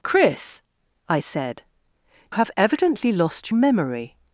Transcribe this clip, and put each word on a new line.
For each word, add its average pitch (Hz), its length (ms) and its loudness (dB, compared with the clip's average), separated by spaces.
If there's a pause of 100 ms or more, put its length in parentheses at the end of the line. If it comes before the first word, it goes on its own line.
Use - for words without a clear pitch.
"Chris," - 580 0 (460)
I 160 120 0
said, 135 460 -6 (680)
"have 226 260 -2
evidently 247 560 0
lost 170 400 -2
memory. 175 640 0 (160)